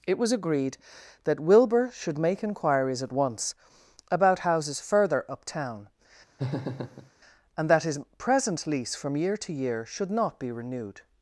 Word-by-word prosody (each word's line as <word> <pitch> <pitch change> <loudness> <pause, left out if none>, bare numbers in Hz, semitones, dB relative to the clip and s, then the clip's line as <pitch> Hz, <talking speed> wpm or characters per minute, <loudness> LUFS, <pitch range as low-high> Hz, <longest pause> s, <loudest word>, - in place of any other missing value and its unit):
It 185 - +2
was 235 0 +1
agreed 155 - -1 0.5
that 150 -3 +1
Wilbur 235 - +6
should 170 -9 -6
make 170 +7 0
inquiries 135 - 0
at 130 - -7
once 130 -5 -1 0.6
about 185 +1 +5
houses 160 -5 0
further 205 -1 +3
uptown, 115 -10 -8 1.7
and 160 +1 -1
that 165 0 +7
his 150 -3 -3 0.2
present 240 - +1
lease 140 -7 -2
from 145 0 -4
year 190 +7 0
to 190 -4 -8
year 125 -5 -3
should 195 - -5
not 215 -5 -1
be 125 -2 -6
renewed. 120 -3 -9
160 Hz, 145 wpm, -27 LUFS, 135-195 Hz, 1.7 s, that